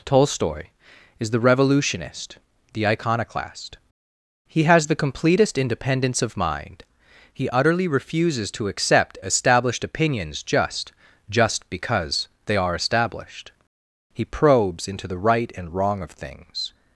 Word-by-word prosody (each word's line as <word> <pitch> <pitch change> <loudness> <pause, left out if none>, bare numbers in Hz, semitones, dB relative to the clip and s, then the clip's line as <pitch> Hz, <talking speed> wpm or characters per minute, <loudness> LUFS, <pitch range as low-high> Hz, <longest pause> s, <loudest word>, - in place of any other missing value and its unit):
Tolstoy, 140 +1 +2 0.6
is 115 - -4
the 120 +1 0
revolutionist, 135 +3 +2 0.4
the 110 -1 -1
iconoclast. 115 +1 -3 0.7
He 160 - +1
has 170 -1 +6
the 160 - +1
completest 160 - +2
independence 130 +1 -1
of 120 - -5
mind. - - -5 0.5
He 130 - -5
utterly 160 +9 +2
refuses 140 - -1
to 110 -1 -5
accept 95 - +2
established 125 -2 +3
opinions 105 - -3
just - - -1 0.4
just - - +1
because - - -2 0.2
they 105 - +1
are 90 -2 0
established. 115 +8 -2 0.6
He 115 - -5
probes 115 - +3
into 95 0 -9
the 95 -1 -8
right 115 +3 +2
and 85 -3 -12
wrong 100 +1 -1
of 80 -3 -11
things. - - -9
120 Hz, 125 wpm, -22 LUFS, 100-140 Hz, 0.7 s, has